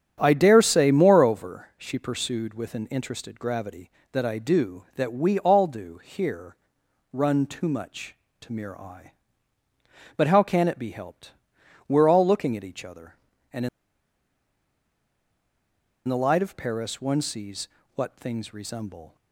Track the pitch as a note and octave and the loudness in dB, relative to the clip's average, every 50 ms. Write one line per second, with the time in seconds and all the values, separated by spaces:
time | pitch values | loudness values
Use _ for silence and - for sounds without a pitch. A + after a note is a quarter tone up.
0 | _ _ _ - D#3 D3 D#3 C#3 E3+ G3 G#3+ A3+ A3 - - E3+ C#3+ C#3+ C#3 C#3+ | _ _ _ 0 2 2 4 6 6 8 8 8 6 6 2 4 4 4 6 6
1 | E3+ G3 G3+ F3 C3+ A#2 G#2+ G2 F#2 F#2 F#2 - - _ _ _ - - - B2+ | 8 8 8 8 6 4 2 -4 -8 -16 -16 -16 -20 _ _ _ -12 -10 -10 -8
2 | - - A#2+ - - - B2+ A2+ A2+ A2 G#2 A2 A#2 A2 - A#2 G#2+ - C#3 C3+ | -8 -8 -8 -8 -6 -6 -4 -6 -6 -8 -8 -10 -10 -8 -8 -10 -8 -6 -6 -6
3 | - - B2 - - A#2 G#2+ - - A#2+ A#2+ A#2 G#2 G2+ E2+ E2+ F#2 _ _ _ | -6 -6 -10 -12 -12 -14 -16 -8 -6 -4 -4 -4 -6 -8 -14 -16 -20 _ _ _
4 | _ _ - C3 B2 A#2 A2 A2+ A2 B2+ F3 F3 B2 F#2+ F2+ F#2 - _ _ - | _ _ -4 -4 -2 -2 -6 -6 -2 2 2 2 2 -2 -6 -16 -20 _ _ -6
5 | C3 A#2 A#2 B2 D#3 F#3+ G#3 F#3 - F3 G3 G3+ F#3+ E3 B2 A2 F#2+ E2+ E2 F2 | -6 -6 -4 -2 0 0 0 2 2 4 4 4 4 0 -6 -12 -12 -14 -16 -20
6 | - - - - F#3+ D3 G2 E2+ F2+ F2 - _ _ _ _ _ _ _ _ _ | -20 -16 -6 -6 -4 -4 -4 -8 -14 -18 -20 _ _ _ _ _ _ _ _ _
7 | _ _ - B2+ C#3+ D3 C#3+ C#3+ C#3 C#3 - - - E3 C#3+ A2+ F#2 - _ - | _ _ -4 -2 0 0 2 0 -2 -2 -6 -6 -4 -4 -4 -6 -8 -12 _ -18
8 | - - _ _ _ _ _ _ - - A#2 G#2+ G#2 G2+ F2+ - G2 F#2 F2+ F2+ | -18 -18 _ _ _ _ _ _ -14 -10 -10 -10 -10 -12 -14 -16 -16 -18 -18 -20
9 | E2 E2+ _ _ _ _ _ _ _ _ _ _ _ _ _ _ _ _ _ - | -20 -20 _ _ _ _ _ _ _ _ _ _ _ _ _ _ _ _ _ -20
10 | - - _ - D#3 C#3+ F#3 G3+ G3 - - F3 F3 E3+ - - B2 G#2+ - A2 | -20 -14 _ 0 2 4 6 4 4 4 2 2 2 0 -2 -4 -10 -10 -10 -14
11 | F#2+ F2 - _ - - _ _ _ _ _ _ _ _ _ _ _ - C#3 D3 | -16 -16 -18 _ -20 -20 _ _ _ _ _ _ _ _ _ _ _ 0 4 4
12 | D#3 D#3 E3+ F#3 F#3 F3+ G3+ - - C#3+ A2+ G#2 G2 F#2 F2 - - F#2 F2 E2 | 6 6 6 6 4 4 2 0 0 -4 -4 -4 -8 -12 -16 -16 -16 -16 -18 -20
13 | E2 E2+ _ _ _ _ _ _ _ _ - B2+ A#2+ B2 _ _ _ _ _ _ | -20 -20 _ _ _ _ _ _ _ _ -10 -8 -8 -8 _ _ _ _ _ _
14 | _ _ _ _ _ _ _ _ _ _ _ _ _ _ _ _ _ _ _ _ | _ _ _ _ _ _ _ _ _ _ _ _ _ _ _ _ _ _ _ _
15 | _ _ _ _ _ _ _ _ _ _ _ _ _ _ _ _ _ _ _ _ | _ _ _ _ _ _ _ _ _ _ _ _ _ _ _ _ _ _ _ _
16 | _ B2+ B2+ B2 C3 C3+ D#3 F3+ G3 F#3+ - - - B2+ A2+ A2+ A2+ A2 - - | _ -6 -4 -2 0 2 2 2 0 -4 -8 -10 -8 -6 -6 -6 -6 -8 -10 -8
17 | B2+ C3+ C#3 D3+ C#3+ - - A2+ G#2 G2+ G2 - - _ _ _ _ _ _ - | -4 -2 -2 -2 -2 -4 -10 -10 -12 -12 -12 -14 -14 _ _ _ _ _ _ -6
18 | B2+ - _ _ - C3 A#2 A2+ G#2+ - - G#2 G2+ - A#2+ A2+ A2 G2+ F#2 E2+ | -6 -6 _ _ -10 -8 -8 -8 -8 -10 -14 -16 -14 -12 -12 -12 -12 -12 -14 -18
19 | D#2+ D2+ _ _ _ _ | -20 -20 _ _ _ _